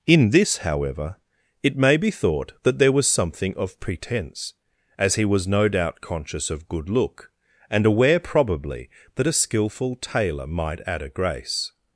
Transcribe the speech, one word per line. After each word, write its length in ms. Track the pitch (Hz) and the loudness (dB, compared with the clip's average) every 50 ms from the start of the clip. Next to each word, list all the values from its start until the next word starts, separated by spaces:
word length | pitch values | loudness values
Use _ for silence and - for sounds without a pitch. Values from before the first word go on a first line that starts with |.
| _ | _
In 240 | - 165 165 123 101 | 8 8 8 8 6
this, 260 | 117 180 208 - - | 6 4 4 4 -2
however, 600 | - - 85 76 73 71 67 67 78 76 78 - _ _ _ _ _ _ _ _ _ - | -4 -2 -2 -2 -2 -2 -4 -4 -6 -8 -8 -10 _ _ _ _ _ _ _ _ _ -2
it 140 | 139 135 | -2 0
may 200 | 135 135 131 147 | 2 2 4 4
be 140 | 160 196 220 | 2 0 -2
thought 420 | - - - 92 78 71 65 - - _ _ | -4 0 0 0 0 0 -6 -8 -14 _ _
that 160 | 131 127 131 | -2 2 4
there 120 | 139 135 | 4 4
was 160 | 131 143 135 | 4 2 2
something 480 | - - - 95 85 - - 98 95 - | 2 0 0 -2 -4 -4 -4 -6 -4 -4
of 240 | - 101 95 - _ | -4 -6 -8 -8 _
pretence, 760 | - - 92 - - - 120 117 82 67 - - - - _ _ _ _ _ _ _ _ _ | -8 -8 -8 -8 -6 -6 -6 -6 -6 -8 -12 -12 -14 -14 _ _ _ _ _ _ _ _ _
as 180 | - 98 98 - | 0 0 0 2
he 100 | 113 107 | 2 2
was 220 | 101 101 98 87 | 2 2 0 2
no 200 | 95 98 101 107 | 0 2 2 2
doubt 340 | 107 98 92 87 80 - _ | 2 2 0 -2 -2 -4 _
conscious 480 | - - 90 80 73 - - 78 - - | -10 -8 -8 -8 -6 -8 -8 -6 -6 -6
of 180 | 80 76 80 | -6 -8 -8
good 220 | _ 87 82 73 90 | _ -8 -8 -6 -2
look, 420 | 104 127 101 - _ - - - _ _ _ _ _ _ _ _ | 0 0 0 -2 _ -16 -20 -20 _ _ _ _ _ _ _ _
and 160 | - 107 107 | 0 2 4
aware 340 | 110 104 110 127 139 165 175 | 4 4 4 4 4 4 2
probably 720 | - - - 156 139 104 87 73 71 73 64 60 62 _ _ - - _ _ | 0 0 0 0 2 2 -2 -4 -4 -8 -10 -10 -12 _ _ -20 -20 _ _
that 120 | - 131 | -2 -2
a 60 | 160 160 | 0 0
skilful 600 | - - - - 107 104 107 - - 131 127 127 | 0 -2 0 0 -2 0 -2 -2 -6 -6 -6 -6
tailor 520 | _ - - - 123 107 90 76 71 65 | _ -12 -6 -2 -2 -2 -2 -4 -6 -8
might 340 | 73 82 85 80 78 76 - - | -6 -4 -4 -4 -4 -6 -8 -8
add 140 | - 87 78 | -8 -8 -8
a 80 | - 82 | -8 -10
grace. 640 | _ - 92 90 73 62 - - - - - - _ _ _ _ _ | _ -4 -4 -4 -4 -6 -8 -8 -6 -6 -8 -8 _ _ _ _ _